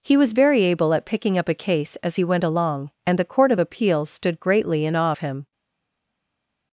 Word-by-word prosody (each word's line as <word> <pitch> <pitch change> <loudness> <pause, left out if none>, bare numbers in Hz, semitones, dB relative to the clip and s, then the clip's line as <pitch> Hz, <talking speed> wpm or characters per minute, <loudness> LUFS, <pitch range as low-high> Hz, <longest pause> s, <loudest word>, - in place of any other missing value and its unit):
He 280 - +4
was 280 -5 +3
very 265 -2 +5
able 170 -3 +2
at 155 - -3
picking 215 -3 -2
up 175 - -1
a 165 - +1
case 160 -3 -3
as 170 -1 -5
he 185 - 0
went 180 0 0
along, 155 -4 -2
and 180 0 +1
the 185 - +1
Court 265 +7 +3
of 235 - +2
Appeals 170 -3 -1
stood 175 -3 -3
greatly 185 -6 0
in 160 - -2
awe 165 -1 +1
of 155 - -4
him. 140 -3 -7
175 Hz, 210 wpm, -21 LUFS, 160-205 Hz, -, very